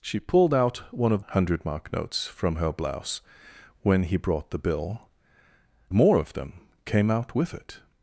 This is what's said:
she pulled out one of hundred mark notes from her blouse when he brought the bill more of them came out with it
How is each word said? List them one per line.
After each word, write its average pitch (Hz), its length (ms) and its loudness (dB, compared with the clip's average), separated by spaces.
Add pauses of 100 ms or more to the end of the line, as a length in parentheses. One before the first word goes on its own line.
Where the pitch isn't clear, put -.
she - 180 -6
pulled 175 340 4
out 123 240 2 (140)
one 120 200 0
of 101 180 0
hundred 87 360 0
mark 76 280 -6
notes - 340 -6
from 82 300 -2
her 80 160 -2
blouse 73 480 -6 (600)
when 95 220 4
he 90 140 0
brought 80 340 -2
the - 80 -6
bill 82 500 -4 (840)
more 151 240 6
of 78 160 -2
them - 360 -12 (160)
came 107 260 2
out 113 240 -4
with 156 180 0
it - 280 -18 (220)